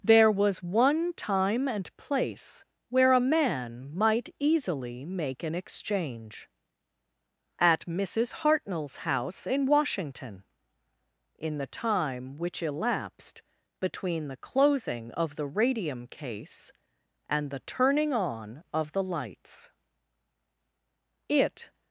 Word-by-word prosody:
There 225 -1 +9
was 200 -2 +1
one 275 - +3
time 205 - +1
and 210 -7 -4
place 275 -2 -4 0.2
where 260 +1 +6
a 255 - +7
man 150 - 0
might 220 +4 +2
easily 165 - 0
make 160 -7 -4
an 160 -1 -2
exchange. 155 - -4 1.1
At 170 -1 +5
Missus 195 +7 -1
Hartnell's 195 - +1
house 130 +8 -2
in 270 +1 +1
Washington, 155 - 0 1.0
in 155 -1 -4
the 140 - -3
time 140 - -2
which 170 +2 -4
elapsed 160 +10 -3 0.4
between 175 -4 -3
the 135 -1 -8
closing 255 - +1
of 160 +1 -2
the 150 - -3
radium 160 - 0
case 120 -7 -10 0.6
and 150 -1 0
the 135 - -5
turning 280 - +2
on 135 - -3
of 155 -1 -2
the 195 - +1
lights. 150 - -7 1.6
It - - +1
180 Hz, 110 wpm, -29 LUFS, -, 1.6 s, There